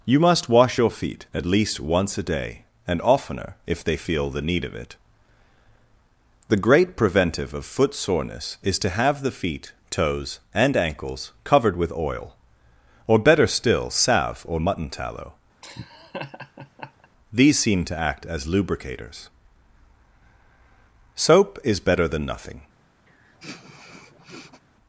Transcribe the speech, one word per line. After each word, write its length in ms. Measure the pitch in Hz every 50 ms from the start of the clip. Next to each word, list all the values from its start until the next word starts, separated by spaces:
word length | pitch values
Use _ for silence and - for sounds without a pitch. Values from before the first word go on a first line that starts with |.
| _
You 160 | - 127 143
must 300 | 170 175 170 165 - -
wash 300 | 117 117 127 123 - -
your 120 | 117 110
feet 360 | - - - 69 53 - - _ -
at 100 | 82 71
least 340 | 87 95 107 107 - - -
once 380 | - 76 82 90 98 98 -
a 60 | 107
day, 400 | 85 - 82 69 62 58 60 - _ _ _ _ _ -
and 140 | 87 85
oftener 540 | - 113 131 139 - - - 60 53 - - _ _
if 180 | - 85 - -
they 140 | 87 78 73
feel 320 | - - 82 73 71 71
the 120 | 65 71
need 220 | 71 82 90 87 -
of 100 | 62 50
it. 220 | 57 60 _ - _ _ _ _ _ _ _ _ _ _ _ _ _ _ _ _ _ _ _ _ _ _ _ _ _ _ _ _ _ - -
The 80 | 117
great 400 | 98 92 110 135 165 185 180 -
preventive 560 | - 117 95 85 98 90 80 - - 71 65
of 140 | 73 71 71
foot 280 | - - - 135 - -
soreness 640 | - - - 90 78 65 57 53 73 - - - -
is 160 | - 98 92 -
to 120 | - 98
have 320 | 82 107 123 139 147 139
the 80 | 135 127
feet, 420 | - - - 87 73 69 - - _ _ _ _
toes, 500 | - - 85 73 71 71 71 - - - _ _ -
and 220 | 101 120 143 131
ankles 560 | 117 87 80 71 - 73 65 67 - - - _ _ _
covered 320 | - 143 143 120 107 87
with 160 | 85 85 80
oil, 420 | - - 80 69 64 53 - - _ _ _ _ _ _ _ _ _ _ _ _ _ _ _
or, 120 | - 110 110
better 280 | 104 147 160 156 123
still, 440 | 98 - - - 123 98 71 60 62
salve 520 | - - - - 120 95 67 58 57 - - -
or 100 | 82 82
mutton 300 | 80 95 - - 80 69
tallow; 460 | - - 67 58 57 - - - - _ _ _ _ _ - - - - - - - - - - - 185 160 139 - - - _ _ - 147 _ _ - - - _ _ _ _ _ _ _ _
these 280 | 107 110 135 151 139 -
seem 260 | - 117 101 90 82
to 120 | - 90
act 280 | 78 80 76 67 - -
as 200 | 80 82 78 69
lubricators. 840 | 80 87 101 95 80 82 - - 67 62 - 57 55 - - - - _ _ _ _ _ _ _ _ _ _ _ _ _ _ _ _ _ _ _ _ _ _ _ _ _ _ _ _ _ _ _ _ _ _ _ _ _
Soap 440 | - - - 156 190 202 202 - - -
is 160 | 120 104 87
better 300 | - 92 87 85 85 78
than 160 | - 78 73
nothing. 380 | 67 58 - - - 65 65 - _ _ _ _ _ _ _ _ _ _ _ _ _ _ _ - - - - - - - - - - - - - - _ _ - - 180 - - - - - _ _ _ _ _